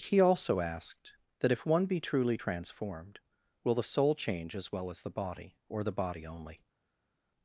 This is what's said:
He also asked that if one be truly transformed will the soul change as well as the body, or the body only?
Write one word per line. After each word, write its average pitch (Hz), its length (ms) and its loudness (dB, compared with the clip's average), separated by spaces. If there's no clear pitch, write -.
He 202 140 4
also 180 400 6
asked - 560 -6
that 123 120 4
if 143 140 0
one 165 200 4
be 185 140 0
truly 123 380 2
transformed 92 840 -6
will 120 100 2
the 117 80 2
soul 143 320 2
change 85 400 -4
as 98 180 -6
well 92 180 -6
as 87 120 -10
the 87 80 -8
body, 90 460 -8
or 107 160 -4
the 104 80 0
body 87 320 -4
only? 80 380 -12